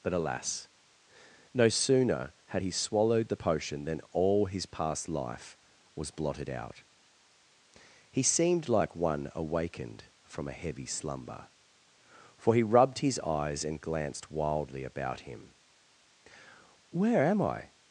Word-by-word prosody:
But -, -, -2 dB
alas! 85 Hz, -4 st, -2 dB, 0.9 s
no 115 Hz, -3 st, +7 dB
sooner 125 Hz, +2 st, +3 dB
had 95 Hz, -, -3 dB
he 95 Hz, -2 st, -3 dB
swallowed 110 Hz, +4 st, +3 dB
the -, -, -2 dB
potion 75 Hz, -7 st, -2 dB
than 80 Hz, -2 st, -4 dB
all 100 Hz, +3 st, +4 dB
his 95 Hz, -2 st, -5 dB
past 80 Hz, +2 st, -4 dB
life 70 Hz, -7 st, -7 dB, 0.4 s
was -, -, -7 dB
blotted -, -, -5 dB
out! -, -, -10 dB, 1.3 s
He 130 Hz, -, 0 dB
seemed 170 Hz, +3 st, +4 dB
like 110 Hz, -4 st, +2 dB
one 75 Hz, -4 st, -1 dB
awakened 80 Hz, +1 st, -5 dB, 0.2 s
from 70 Hz, -, -9 dB
a 65 Hz, -2 st, -10 dB
heavy 65 Hz, -, -8 dB
slumber, 65 Hz, -1 st, -7 dB, 0.9 s
for 115 Hz, -, +4 dB
he 120 Hz, +1 st, +6 dB
rubbed 125 Hz, +4 st, +6 dB
his 140 Hz, -4 st, +1 dB
eyes 75 Hz, -2 st, -2 dB
and 75 Hz, -1 st, -5 dB
glanced 75 Hz, -4 st, -5 dB
wildly 75 Hz, -3 st, -3 dB
about 65 Hz, -1 st, -6 dB
him. -, -, -16 dB, 1.4 s
"Where 215 Hz, +7 st, +4 dB
am 210 Hz, -, +4 dB
I -, -, -2 dB
85 Hz, 130 wpm, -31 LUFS, 75-115 Hz, 1.4 s, no